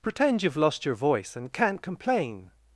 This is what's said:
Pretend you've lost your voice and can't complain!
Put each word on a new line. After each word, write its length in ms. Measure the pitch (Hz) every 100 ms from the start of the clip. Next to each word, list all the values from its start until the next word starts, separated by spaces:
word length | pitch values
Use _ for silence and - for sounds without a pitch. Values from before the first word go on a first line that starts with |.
Pretend 400 | 220 - 285 233
you've 160 | 180 147
lost 260 | 151 -
your 120 | 147
voice 400 | 110 139 123 95
and 180 | 123 123
can't 280 | - 220 196
complain! 680 | - 180 247 247 131 101 92 _ _